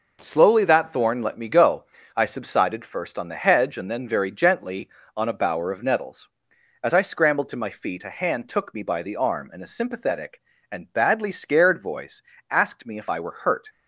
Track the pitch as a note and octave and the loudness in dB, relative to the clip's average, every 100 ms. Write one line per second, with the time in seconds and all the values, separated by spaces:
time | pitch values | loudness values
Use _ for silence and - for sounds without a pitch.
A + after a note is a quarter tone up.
0 | _ _ - D3+ F#3 A3+ F3 D#3+ D#3 C3+ | _ _ -4 6 6 6 6 4 4 0
1 | A2+ B2 G#2+ - A2+ D#3 B2+ D#2 _ - | 0 0 -4 -4 2 6 6 4 _ -20
2 | - - A2 - B2 A#2+ F#2 A2+ - F#2+ | -8 -2 -2 -2 -2 2 2 0 -8 -8
3 | F2 - F2 D#2 F#3+ D3+ C#3 A#2 F#2+ A#2+ | -6 -8 -8 -2 2 4 2 -2 -6 -6
4 | A#2+ G#2+ G2 G2+ F3 F#3+ F#2 F#2+ F#2+ - | -2 0 0 2 2 2 -4 -8 -10 -20
5 | _ - A2+ G#2 F#2 E2 F2 F#2+ B2 A#2+ | _ -4 -4 0 0 0 -4 -4 -2 -2
6 | C2+ - - _ _ _ _ _ A#2+ F3 | -4 -16 -20 _ _ _ _ _ 0 2
7 | G3+ - D#3 C#3+ C#3 B2+ G#2+ - G#2 F2+ | 0 2 2 2 -4 -6 -6 -6 -8 -8
8 | G2+ - F3+ C#3+ - G#3 - G#2+ F#2+ F2 | -10 -6 -4 -4 -2 -4 -4 -10 -4 -4
9 | F2 G2+ B2 D#2+ C#2 F2 F2+ - A#3+ C3+ | -4 -2 -2 -2 -8 -14 -12 -6 -6 -4
10 | B2+ D#2+ D2 - _ _ _ F#2 E2+ A2+ | -4 -4 -8 -16 _ _ _ -14 -6 0
11 | B2+ A3 G#3+ - - D3 F3+ D#3 F#2+ C#2 | 2 2 -2 -6 0 4 4 2 -4 -8
12 | C#2 - _ - _ D3+ G#3 - A#2 G#2+ | -10 -16 _ -20 _ 0 0 -4 -12 -10
13 | G#2 E2+ E2+ - F#3 - - _ | -4 -4 -6 -4 -2 -2 -6 _